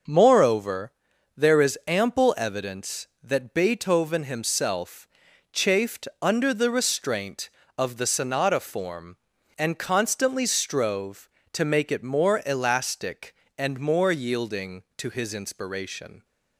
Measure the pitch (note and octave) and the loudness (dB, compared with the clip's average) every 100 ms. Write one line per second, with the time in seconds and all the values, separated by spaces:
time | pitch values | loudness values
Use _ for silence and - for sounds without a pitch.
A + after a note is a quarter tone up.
0 | - D#3 A#3+ B3 C3 A2 G2+ F#2+ G#2+ _ | 2 6 8 10 6 4 -2 -6 -8 _
1 | _ _ _ - D3+ D#3 C#3+ - - F3 | _ _ _ 2 6 6 4 0 -2 0
2 | A#3 B3 B3+ - A2+ G2 G2 F#2+ - - | 2 4 2 2 -4 -4 -8 -10 -10 -12
3 | - _ A#2 C3+ B2+ E3 F#3+ A#3+ F#3+ E3+ | -14 _ -4 -4 -2 0 0 0 0 0
4 | D#3 E3 C#3 A#2+ A2 - B2+ F#2 F2+ - | 0 -4 -6 -6 -4 -2 -2 -2 -6 -14
5 | - _ _ _ _ - G#3 F#3+ A#3 - | -20 _ _ _ _ -2 2 2 2 -6
6 | - _ E3+ A3+ C4+ A3 A#3+ B3 A#3+ - | -16 _ 0 2 0 0 0 0 -2 -2
7 | - G#2+ G2 - - _ _ - C3 A#2 | -2 -4 -4 -12 -16 _ _ -4 -4 -2
8 | A#2+ - C3 C3 F#3+ D3+ - A2 F2+ E2+ | -2 -2 -2 0 0 0 -4 -8 -8 -10
9 | E2+ F#2 _ _ _ - D#3+ D#3+ - F#3 | -14 -20 _ _ _ -4 -4 -4 0 0
10 | A#3 - C4 C4 B3 - - C#3+ A2 G2 | 2 0 0 0 -2 -2 -2 -2 0 -2
11 | G2 G2 _ _ _ - D3+ D3+ C#3+ C3 | -8 -14 _ _ _ -4 2 2 0 -6
12 | B2 C#3+ F#3 G#3 - C3+ B2 B2 - - | -2 0 2 0 -2 -2 0 0 -2 -6
13 | F#2 - - _ _ - C#3 C3 D3 E3 | -8 -10 -18 _ _ -6 -6 -4 0 2
14 | F#3+ D#3+ B2 A#2+ A2+ G2+ F#2+ F#2 _ - | 2 0 -2 -2 -2 -6 -8 -12 _ -10
15 | B2 B2+ A2+ G#2 G2 - F#2+ F#2+ F#2+ - | -8 -6 -8 -8 -10 -10 -8 -8 -8 -12
16 | - - _ _ _ | -14 -20 _ _ _